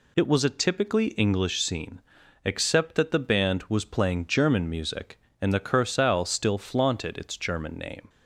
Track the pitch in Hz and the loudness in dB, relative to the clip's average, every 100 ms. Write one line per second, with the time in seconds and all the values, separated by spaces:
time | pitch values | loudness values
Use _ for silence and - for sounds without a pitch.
0 | _ - 143 147 135 - - 180 208 214 | _ 0 2 2 2 0 -2 0 0 0
1 | 220 - 101 95 92 - - 85 80 87 | 0 2 2 2 0 -2 -4 -4 -8 -14
2 | _ - - _ 98 - - 160 160 - | _ -20 -20 _ -6 -2 2 2 2 -2
3 | 156 160 123 104 95 92 - 107 - - | 0 -2 2 2 4 0 0 -2 -2 0
4 | 95 87 85 - 151 113 82 80 78 - | 0 0 0 2 4 2 0 -4 -6 -8
5 | - - _ _ 98 98 - 131 120 - | -12 -20 _ _ 0 0 2 0 0 0
6 | 135 90 90 - 110 101 - 127 131 117 | 2 2 0 0 0 0 -2 0 0 0
7 | 82 - 85 - - 85 78 82 - - | -6 -10 -12 -8 -6 -4 -6 -8 -10 -12
8 | - _ | -18 _